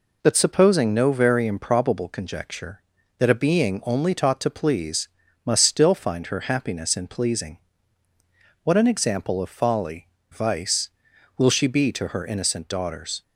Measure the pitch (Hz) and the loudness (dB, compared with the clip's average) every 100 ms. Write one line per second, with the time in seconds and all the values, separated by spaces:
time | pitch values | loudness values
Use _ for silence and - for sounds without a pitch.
0 | _ _ 156 - 175 - 190 180 113 107 | _ _ 2 2 0 4 4 4 2 2
1 | 135 131 123 120 113 101 - 120 131 95 | 2 4 4 4 0 -4 0 0 2 -2
2 | 87 - 92 80 - - 85 98 _ _ | -6 -8 -8 -10 -10 -12 -12 -16 _ _
3 | _ _ 123 123 143 175 113 95 - 123 | _ _ 2 2 2 2 0 -2 -2 -2
4 | 170 180 139 131 143 - 156 113 78 80 | -2 0 0 0 -4 -2 0 0 -2 -6
5 | - _ _ _ - 113 - - 156 190 | -8 _ _ _ -2 2 2 4 4 4
6 | - 85 85 95 - 127 - 87 80 - | -2 -6 -6 -8 -4 -4 -4 -8 -4 -4
7 | 90 - 120 113 82 78 _ _ _ _ | -6 -4 -2 -4 -8 -16 _ _ _ _
8 | _ _ _ _ _ _ - 190 233 214 | _ _ _ _ _ _ 2 4 4 2
9 | - 98 - 95 90 - 120 113 82 85 | -2 -2 -2 -4 -4 -2 0 0 -4 -10
10 | _ _ _ - 113 82 - - - _ | _ _ _ -4 -2 -2 -4 -4 -4 _
11 | _ _ _ - 131 - 139 139 135 - | _ _ _ 2 2 4 0 0 0 -2
12 | 90 98 87 104 92 87 82 92 90 80 | -6 -6 -6 -4 -4 -6 -6 -6 -6 -8
13 | 78 - _ | -12 -14 _